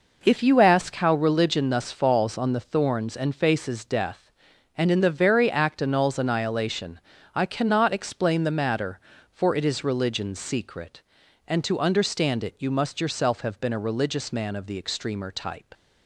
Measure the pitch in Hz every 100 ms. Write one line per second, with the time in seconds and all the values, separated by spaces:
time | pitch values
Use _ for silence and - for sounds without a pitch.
0 | _ _ - 247 247 262 196 180 - -
1 | 175 156 156 156 170 156 135 123 - -
2 | 131 120 110 - 127 123 - 156 143 117
3 | 110 - 139 135 165 156 - 117 - 120
4 | 90 - _ _ _ _ _ - 175 180
5 | 185 151 185 226 240 147 156 - 135 135
6 | 139 135 127 117 113 113 110 - 90 85
7 | _ - - - 185 - 226 214 226 156
8 | - - 180 165 160 156 135 113 98 95
9 | _ - _ _ 180 147 147 123 139 127
10 | 123 117 101 95 - 131 - - 82 -
11 | _ _ _ _ - 165 - 180 160 196
12 | 202 - 151 117 104 _ 135 135 143 -
13 | 160 - 131 117 120 101 123 113 110 113
14 | 147 147 - 120 104 101 98 95 - -
15 | 117 104 95 - 95 82 _ - _ _